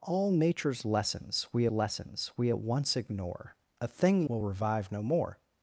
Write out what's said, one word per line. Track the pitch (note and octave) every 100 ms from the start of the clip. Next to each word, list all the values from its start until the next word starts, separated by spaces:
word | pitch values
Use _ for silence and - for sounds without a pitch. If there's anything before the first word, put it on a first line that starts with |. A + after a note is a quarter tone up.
All | - F3+ G3+
nature's | F3 E3 F3 D3 B2
lessons | G#2+ G#2+ G2+ - - - -
we | A#2+ A#2
lessons | G#2+ G#2+ - - - - -
we | A#2+
at | A2+
once | A2 B2+ C#3
ignore, | C3 G2+ G2+ F2 - - _ _ _
A | B2
thing | - F3+ G3 D3+
will | A2+
revive | G#2 F#2+ G#2+ A2 G2
no | G#2
more. | A2 E3 F2+ - _ _